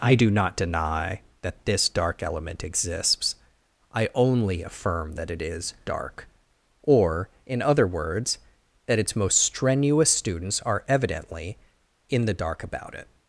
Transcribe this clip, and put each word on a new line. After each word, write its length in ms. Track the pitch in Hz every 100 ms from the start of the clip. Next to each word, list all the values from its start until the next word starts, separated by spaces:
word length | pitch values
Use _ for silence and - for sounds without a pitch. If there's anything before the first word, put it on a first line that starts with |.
I 120 | 120
do 160 | 127 113
not 260 | 101 92 -
deny 640 | 87 82 80 78 85 98 _ _
that 220 | 92 -
this 220 | - 98 -
dark 360 | 87 85 -
element 400 | 82 80 82 -
exists; 720 | 85 - 87 85 - - - - _ _ _ _ _
I 160 | 113 110
only 500 | - 127 127 104 87
affirm 520 | 85 - 101 85 78 78
that 140 | 82
it 120 | 85
is 320 | 80 82 - -
dark; 460 | - 78 67 - - _ _ _ _ _
or, 460 | - 131 87 80 92 _ -
in 160 | 123
other 240 | 127 143 98
words, 520 | 87 80 90 127 - - _ _ _ -
that 120 | 110
its 160 | 107
most 240 | 113 98 -
strenuous 720 | - - 131 135 143 151 151
students 520 | - - 85 92 -
are 240 | 123 101 -
evidently 680 | 135 117 80 - 82 82 - _ _ _ _ _
in 140 | 127
the 100 | 110
dark 300 | 95 80 80
about 300 | - 65 -
it. 160 | - - _